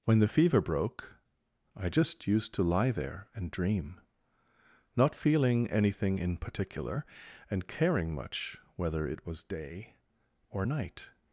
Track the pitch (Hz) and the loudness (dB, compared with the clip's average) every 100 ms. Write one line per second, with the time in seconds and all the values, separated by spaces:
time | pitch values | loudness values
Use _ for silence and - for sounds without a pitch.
0 | - 110 107 - 170 123 85 73 104 - | 6 6 6 4 6 4 2 0 -2 -4
1 | - - _ _ _ _ _ - 92 139 | -18 -20 _ _ _ _ _ -6 0 2
2 | - - - 107 - - 87 87 127 110 | 0 -2 0 0 0 0 2 2 2 0
3 | 67 95 - - 87 - 90 104 73 90 | -6 -8 -14 -8 -8 -2 0 0 -4 -12
4 | _ _ _ _ _ _ _ _ _ - | _ _ _ _ _ _ _ _ _ 2
5 | 143 - 151 151 127 120 120 107 104 98 | 2 4 2 4 4 2 2 2 2 2
6 | 98 95 90 87 - - 95 - 62 110 | 0 0 -2 -2 -6 -6 -6 -6 -4 -6
7 | - - - - - 98 - - 170 139 | -8 -20 -20 -20 -6 -6 -4 -2 0 2
8 | 82 76 58 - - - _ - 85 78 | -2 -4 -8 -10 -10 -14 _ -4 -2 -2
9 | 73 76 - 80 - 87 71 87 113 _ | -4 -4 -8 -12 -8 -10 -8 -12 -16 _
10 | _ _ _ _ _ 101 98 151 90 - | _ _ _ _ _ -4 -2 -2 -6 -10
11 | - _ _ | -18 _ _